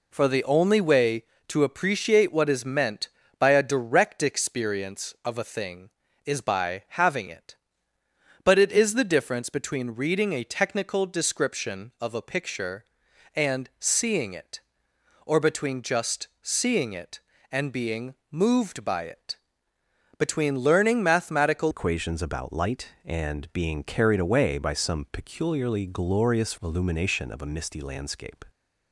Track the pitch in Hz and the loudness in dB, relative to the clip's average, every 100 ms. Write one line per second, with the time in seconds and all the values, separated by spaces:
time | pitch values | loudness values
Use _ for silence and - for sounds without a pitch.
0 | _ - 139 131 127 151 185 214 165 135 | _ 0 2 2 2 4 4 4 6 4
1 | 117 113 _ _ - 151 139 - 185 202 | 4 -2 _ _ -6 0 0 0 -4 -2
2 | - 214 202 156 147 131 123 139 123 104 | 4 4 4 2 0 0 -2 -2 -2 -4
3 | - _ _ _ 135 143 135 139 117 151 | -12 _ _ _ 6 6 4 -2 2 2
4 | 214 - 143 - - 123 110 101 98 98 | 2 0 -2 -2 -4 -2 -2 -4 -6 -10
5 | - - 120 117 110 - 95 87 95 _ | -14 -8 -6 -6 -6 -6 -8 -10 -20 _
6 | _ _ - 143 113 95 90 92 _ - | _ _ -6 -4 0 0 0 -4 _ 0
7 | 175 139 92 82 - _ _ _ _ _ | 0 0 -10 -16 -20 _ _ _ _ _
8 | _ _ _ _ - 190 196 196 214 226 | _ _ _ _ 4 6 6 6 4 2
9 | 214 151 - 123 117 143 - 143 123 113 | 2 2 2 -6 -4 -8 -6 -6 -6 -4
10 | 147 190 208 139 117 - 196 208 190 196 | -2 0 0 -2 -6 0 0 0 -2 -2
11 | 190 175 - - 139 - 117 95 107 _ | -2 -2 -2 0 -2 -2 -8 -8 -12 _
12 | 117 113 - 180 - - 92 95 _ _ | -6 -6 -6 -8 -6 -8 -8 -8 _ _
13 | _ _ _ - 143 131 127 _ - - | _ _ _ -2 -2 -2 -8 _ -2 0
14 | - 202 107 87 - - _ _ _ _ | 0 -2 -2 -10 -16 -20 _ _ _ _
15 | _ _ - 156 151 - 143 131 - 123 | _ _ 0 2 2 0 -6 -6 -2 -2
16 | 113 - - _ - - 247 226 120 92 | -2 -8 -10 _ -4 0 2 0 0 -6
17 | 87 - _ _ _ 131 143 127 117 113 | -12 -18 _ _ _ -6 -4 -4 -4 -4
18 | 127 - _ 151 214 247 202 - 107 90 | -8 -16 _ 0 2 2 0 -6 -4 -4
19 | 82 - - - _ _ _ _ _ _ | -4 -14 -14 -14 _ _ _ _ _ _
20 | _ _ 147 - 151 135 135 175 214 240 | _ _ -2 0 0 2 6 6 6 2
21 | 175 170 - 151 147 156 160 - 87 82 | 4 2 2 2 2 2 -2 0 -2 0
22 | - 82 82 69 64 76 92 127 - _ | -2 -4 -4 -4 -6 -2 -2 -2 -10 _
23 | - 82 76 73 69 90 82 76 - - | -6 -4 -4 -6 -6 -4 -2 -4 -6 2
24 | 110 101 87 123 104 71 76 73 - 80 | 2 4 2 2 2 -2 -4 -4 -4 -4
25 | 71 - - - 165 156 123 107 95 92 | -6 -12 -12 -6 -4 -2 -2 -2 -4 -4
26 | 87 98 117 117 110 - 85 85 90 80 | 0 2 2 2 0 -4 -4 0 0 0
27 | 92 - 64 60 73 78 - 78 69 67 | 0 -2 -6 -8 -8 -6 -8 -10 -10 -8
28 | 69 - - - - _ _ _ _ | -10 -10 -12 -16 -20 _ _ _ _